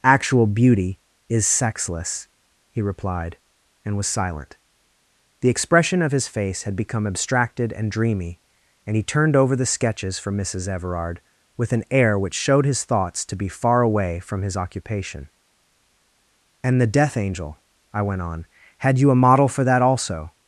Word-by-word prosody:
"Actual 130 -3 +5
beauty 105 -4 +3 0.3
is 115 -2 +2
sexless," 90 -5 0 0.4
he 115 - -4
replied, 90 -4 -6 0.5
and 105 -1 -5
was 100 0 -2
silent. 85 -10 -4 0.8
The 125 - +4
expression 170 +7 +3
of 155 -3 0
his 135 -4 +1
face 95 -4 -5
had 100 - -6
become 110 +1 -4
abstracted 120 +4 -1
and 110 0 -5
dreamy, 95 -6 -3 0.5
and 105 - -4
he 110 - 0
turned 150 +6 +2
over 135 0 +4
the 130 - -1
sketches 110 -5 -1
for 100 - -7
Missus 95 -1 -4
Everard 85 -2 -6 0.4
with 120 -1 -3
an 115 -2 0
air 120 -6 +4
which 95 -2 -4
showed 140 0 +3
his 140 -4 0
thoughts 95 -7 -1
to - - -9
be 100 0 -5
far 120 +7 +2
away 100 -7 0
from 100 0 -7
his 100 -1 -5
occupation. 90 - -7 1.3
"And 125 0 +2
the 120 - +4
Death 145 +4 +2
Angel?" 95 -7 -6 0.3
I 105 - -2
went 100 -2 -3
on. 85 -1 -9 0.3
"Had 135 -1 +2
you 140 +1 +6
a - - +5
model 130 +2 +7
for 135 +2 -1
that 125 -1 +4
also?" 115 -11 0
105 Hz, 165 wpm, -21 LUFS, 95-125 Hz, 1.3 s, model